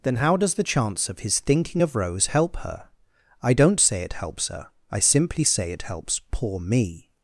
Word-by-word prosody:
"Then 130 -2 -1
how 155 +9 +2
does 200 -3 +1
the 205 - -1
chance 110 - -1
of 95 - -11
his 105 -4 +1
thinking 165 +4 0
of 170 -7 0
Rose 95 -2 0
help 160 +3 0
her?"" - - -13 0.5
I 120 - +2
don't 160 +9 +4
say 90 - +5
it 90 - -9
helps - - -6
her. - - -13 0.2
I - - -4
simply 155 +1 +3
say 85 -9 +2
it 90 - -10
helps - - -4
poor 95 - -6
me." 90 -3 -3
125 Hz, 205 wpm, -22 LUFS, -, 0.5 s, say